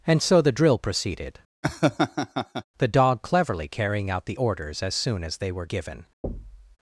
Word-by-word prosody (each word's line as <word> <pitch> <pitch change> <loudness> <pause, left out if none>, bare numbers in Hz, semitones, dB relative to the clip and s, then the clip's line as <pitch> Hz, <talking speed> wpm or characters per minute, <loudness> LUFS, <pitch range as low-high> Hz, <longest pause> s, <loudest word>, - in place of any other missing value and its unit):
And 160 -3 +4
so 180 0 +7
the 150 -2 +4
drill 150 -5 +4
proceeded, - - -4 1.4
the 130 - +2
dog 130 0 +4
cleverly 145 - 0
carrying 105 +1 -3
out 90 0 -3
the - - -8
orders 90 - -3
as 95 0 -2
soon 105 - -1
as 80 -1 -6
they 95 - -4
were 90 -1 -7
given. 80 - -8
105 Hz, 155 wpm, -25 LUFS, 90-140 Hz, 1.4 s, so